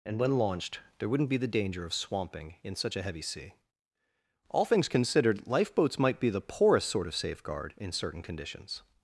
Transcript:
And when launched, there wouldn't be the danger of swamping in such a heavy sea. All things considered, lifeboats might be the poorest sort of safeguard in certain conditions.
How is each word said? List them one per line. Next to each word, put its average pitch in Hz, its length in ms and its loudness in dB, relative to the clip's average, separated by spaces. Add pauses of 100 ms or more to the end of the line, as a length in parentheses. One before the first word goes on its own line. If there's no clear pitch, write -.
And 110 140 -4
when 131 180 4
launched, 98 420 0 (200)
there 104 100 -2
wouldn't 143 200 2
be 131 80 2
the 123 100 0
danger 95 380 -2
of 82 80 -6
swamping 82 680 -6
in 98 120 -8
such - 200 -6
a 95 60 -4
heavy 87 200 -6
sea. - 320 -10 (960)
All 185 160 0
things 202 240 4
considered, 123 580 2
lifeboats 156 500 2
might 131 220 2
be 123 100 2
the 98 120 0
poorest - 480 4
sort 90 180 -2
of 80 80 -8
safeguard 76 640 -6
in 101 140 -6
certain - 300 -6
conditions. - 600 -10 (220)